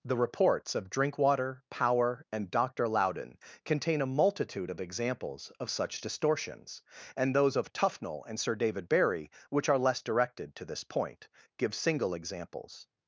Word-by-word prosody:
The 130 - -1
reports 120 0 +3
of 95 - -4
Drinkwater, 135 0 +2
Power, 120 0 +2
and 105 -3 -4
Doctor 125 +3 +1
Loudon 95 - 0 0.3
contain 155 0 +1
a 135 - 0
multitude 135 - +1
of 90 - -7
examples 120 +8 -4
of - - -6
such - - -2
distortions, - - -2 0.3
and 130 +1 +2
those 140 -1 +5
of - - -1
Tufnell 75 - -1
and 110 -1 -7
Sir 115 - +1
David 105 -5 -1
Barry, 75 - +3 0.2
which 145 0 +1
are 140 -2 +5
less 130 0 +2
directed 125 -12 -1
to - - -10
this - - -7
point, - - -4 0.3
give 105 - -1
single 150 - +1
examples. 85 -1 -9
125 Hz, 155 wpm, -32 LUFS, 100-135 Hz, 0.3 s, those